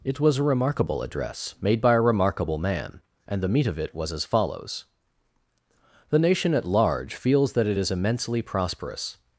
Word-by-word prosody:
It 135 +1 -4
was 150 -2 +4
a 145 - +1
remarkable 135 0 0
address, - - -6
made 105 +4 +2
by 120 +1 +6
a 115 - +5
remarkable 100 -8 +2
man, 85 -2 -4 0.3
and 100 -1 -3
the 95 - 0
meat 130 +7 +2
of - - -3
it - - -6
was 80 0 -4
as 75 -2 -3
follows: - - -2 1.2
The 150 - +4
nation 175 0 +3
at 145 - +1
large 105 +5 +1
feels 140 +1 +2
that 115 -3 +2
it 100 -1 0
is 95 -1 0
immensely 115 +5 -1
prosperous. 95 -4 -5
115 Hz, 180 wpm, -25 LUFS, 95-135 Hz, 1.2 s, by